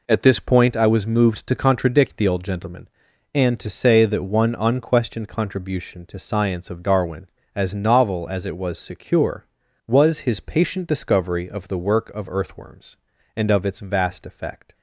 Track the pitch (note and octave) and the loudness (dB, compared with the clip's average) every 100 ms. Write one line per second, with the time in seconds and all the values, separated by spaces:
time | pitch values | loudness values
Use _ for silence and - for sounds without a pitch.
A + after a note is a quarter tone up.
0 | - A2+ C3 B2+ - B2 A#2+ A2+ A2 A2 | 0 4 4 2 2 4 4 2 2 2
1 | G2+ A#2 A#2 G#2+ - - C3+ B2 B2+ B2+ | 0 4 4 2 -6 0 0 2 2 2
2 | C3+ - G2+ F#2 F#2+ F2+ F2+ F2 F2 _ | 0 0 0 0 -4 -6 -8 -14 -18 _
3 | _ _ _ D3 B2+ A#2+ G#2+ - B2+ A2+ | _ _ _ 0 0 0 -8 0 4 6
4 | A2 G2+ F#2+ G#2+ A#2 A#2 A2 B2+ - B2 | 4 0 0 0 0 0 -2 -2 2 0
5 | A#2 A#2+ G#2+ - G#2 G2 F#2 F#2+ - F2 | 0 -8 -8 -6 -6 -6 -6 -6 -6 -16
6 | F2 F#2+ - A2 G2+ F2+ - F2 F#2 F#2+ | -14 -16 -4 -2 0 -2 -8 -6 2 2
7 | F2 D#2+ F2+ _ _ G2+ F#2+ G2+ G#2 B2 | 2 -6 -16 _ _ -4 -4 -2 2 4
8 | A2+ F2+ D#2+ F#2 F#2 E2+ F2+ E2+ - - | 2 -2 -4 -6 -6 -6 -6 -6 -12 -16
9 | - E3+ A2 - _ _ _ _ - B2+ | -2 0 0 -2 _ _ _ _ 0 4
10 | D#3 D#3+ - A2 - D3+ F3 F#3 F3 - | 4 0 -4 -4 -4 -2 -2 -4 -4 -6
11 | - G2 F2 F2 F2+ G2+ - F#2 F#2 A2 | 0 0 0 -6 -4 -10 -6 -4 0 -2
12 | - G#2+ G2 G2 F#2 - - - - _ | -2 -12 -6 -6 -6 -10 -20 -20 -20 _
13 | _ _ _ - G#2+ G2+ F#2+ - G2 F#2+ | _ _ _ -4 2 2 0 -6 -4 -2
14 | F#2 - - _ - - _ _ | -2 -4 -16 _ -12 -12 _ _